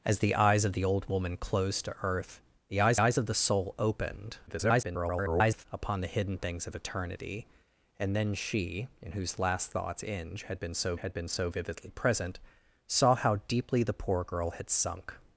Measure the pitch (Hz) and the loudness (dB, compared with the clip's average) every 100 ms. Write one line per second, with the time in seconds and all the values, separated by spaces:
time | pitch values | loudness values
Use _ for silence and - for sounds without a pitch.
0 | - 104 101 110 104 104 104 92 95 98 | 2 2 2 4 6 6 2 2 2 0
1 | - 95 90 87 - 101 95 - - - | 0 -2 -2 -4 0 0 0 -2 -6 -4
2 | 95 92 - - _ _ _ 98 107 113 | -2 -2 -4 -14 _ _ _ 4 4 6
3 | 117 123 113 110 - 101 95 - 110 110 | 4 4 0 0 2 2 0 0 -2 0
4 | 104 98 107 - - 101 104 123 90 87 | -6 -6 -12 -14 -10 0 4 4 2 -2
5 | 85 90 98 82 110 110 - - - 98 | 0 0 2 4 4 2 -6 -6 -2 -2
6 | 90 - 98 92 90 85 - - - 98 | -2 -2 -2 -4 -4 -6 -8 -8 -6 -6
7 | 90 - 82 101 - - _ _ _ _ | -6 -6 -8 -10 -12 -20 _ _ _ _
8 | 101 101 107 101 - 113 87 87 131 - | 0 2 0 -2 -2 -2 -2 -4 -8 -10
9 | - 104 90 - 92 92 - 92 90 - | -8 -4 -4 0 0 0 -2 -4 -4 -6
10 | 98 101 82 92 - 95 85 87 95 87 | -6 -6 -6 -10 -8 -6 -4 -2 -2 -2
11 | 95 87 85 - 90 90 85 - 92 - | -4 -6 -4 -2 -2 -2 -6 -8 -12 -2
12 | 127 113 87 - - _ _ _ - - | 0 0 -4 -8 -18 _ _ _ -4 4
13 | 131 127 120 104 - 120 - 123 107 - | 6 6 4 2 2 0 2 2 2 0
14 | - 92 87 87 85 - - - - 87 | 0 0 0 -2 -2 -4 -4 -2 -2 -4
15 | - - - | -12 -18 -20